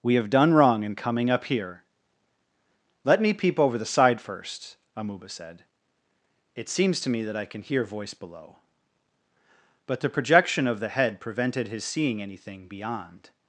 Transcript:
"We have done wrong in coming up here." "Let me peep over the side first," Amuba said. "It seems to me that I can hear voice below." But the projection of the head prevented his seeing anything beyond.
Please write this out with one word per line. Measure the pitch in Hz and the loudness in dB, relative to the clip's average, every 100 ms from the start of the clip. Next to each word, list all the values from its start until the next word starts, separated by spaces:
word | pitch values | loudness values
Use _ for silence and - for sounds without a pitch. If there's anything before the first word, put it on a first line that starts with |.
"We | 120 | 4
have | 123 104 | 2 4
done | 131 156 | 4 6
wrong | 156 135 110 | 8 6 6
in | 107 | -2
coming | 98 123 117 120 | -4 -2 0 0
up | 127 | 0
here." | - 127 92 90 _ _ _ _ _ _ _ _ _ _ _ _ | 0 -4 -4 -12 _ _ _ _ _ _ _ _ _ _ _ _
"Let | 135 196 | 2 4
me | 214 | 4
peep | 208 185 160 | 2 0 2
over | 143 117 | 2 2
the | |
side | - - 127 117 | -2 4 4 4
first," | - 95 - - - - _ | -6 -12 -12 -16 -18 -20 _
Amuba | - 107 98 92 | -10 -8 -10 -14
said. | - 82 87 _ _ _ _ _ _ _ _ _ | -14 -14 -18 _ _ _ _ _ _ _ _ _
"It | - 113 | -14 -6
seems | - 190 175 | 0 2 2
to | 135 | -2
me | 117 | -2
that | 110 107 | -2 -6
I | 104 | -8
can | 107 | -12
hear | 101 135 | -4 -2
voice | 107 107 101 | -2 -6 -10
below." | - 90 85 78 _ _ _ _ _ _ _ _ _ _ _ _ _ - | -12 -16 -16 -20 _ _ _ _ _ _ _ _ _ _ _ _ _ -8
But | 127 | -4
the | 143 | -2
projection | - 117 165 180 - 131 | -4 4 4 4 -2 -2
of | 107 | -2
the | 107 | -4
head | 131 123 101 | -2 -2 -4
prevented | 117 107 123 127 110 | -10 -4 -4 -4 -6
his | 110 | -8
seeing | - 156 147 107 | -6 -4 -2 -4
anything | 101 95 - 95 92 | -8 -14 -16 -16 -14
beyond. | 98 110 113 87 87 - _ | -10 -8 -8 -10 -20 -20 _